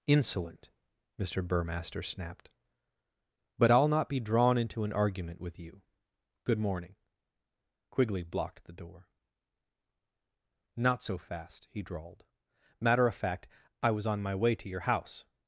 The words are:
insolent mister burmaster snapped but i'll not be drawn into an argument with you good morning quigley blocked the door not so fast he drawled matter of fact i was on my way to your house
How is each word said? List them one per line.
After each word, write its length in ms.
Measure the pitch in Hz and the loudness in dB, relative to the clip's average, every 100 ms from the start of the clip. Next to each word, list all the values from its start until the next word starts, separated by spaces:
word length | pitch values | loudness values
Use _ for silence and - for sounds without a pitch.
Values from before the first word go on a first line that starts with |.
| - | 6
insolent 600 | 147 131 98 85 - - _ _ _ _ - | 4 4 -2 -4 -10 -20 _ _ _ _ -6
mister 240 | 95 - | -4 -2
burmaster 600 | 90 87 85 85 85 90 | 0 0 0 -4 -6 -8
snapped 460 | - - 92 - - _ _ _ _ _ _ _ _ _ _ - | -8 -8 -10 -12 -20 _ _ _ _ _ _ _ _ _ _ 2
but 100 | 113 | 6
i'll 180 | 123 151 | 6 6
not 220 | 151 - | 2 0
be 100 | 139 | -4
drawn 380 | 107 113 123 123 | 2 4 6 4
into 260 | 113 120 | 0 -2
an 100 | 104 | -2
argument 460 | 101 107 95 85 85 | 2 2 0 -8 -8
with 200 | 87 - | -10 -10
you 240 | 82 - _ _ _ _ _ _ | -14 -16 _ _ _ _ _ _
good 140 | - 110 | -2 0
morning 380 | 104 90 87 - _ _ _ _ _ _ _ _ _ | 0 -2 -8 -18 _ _ _ _ _ _ _ _ _
quigley 320 | - 120 95 | 0 0 0
blocked 420 | 85 92 87 - | -4 -4 -6 -10
the 80 | - | -20
door 360 | 87 85 85 _ _ _ _ _ _ _ _ _ _ _ _ _ _ _ _ _ - | -16 -14 -16 _ _ _ _ _ _ _ _ _ _ _ _ _ _ _ _ _ 0
not 260 | 123 123 | 0 0
so 160 | - 92 | -4 -6
fast 480 | - 85 82 - _ | -6 -10 -10 -18 _
he 140 | 107 | -10
drawled 400 | 90 82 82 - _ _ _ _ _ _ | -8 -8 -10 -20 _ _ _ _ _ _
matter 300 | 120 123 120 | 2 4 4
of 60 | |
fact 340 | - 98 92 - _ _ _ | 2 -4 -4 -10 _ _ _
i 80 | 120 | 0
was 160 | 107 107 | 0 0
on 160 | 104 | -2
my 140 | 98 95 | -2 0
way 180 | 117 | 0
to 140 | 113 98 | 0 -6
your 180 | 92 123 | -6 -2
house 380 | 107 - - _ _ | -2 -4 -18 _ _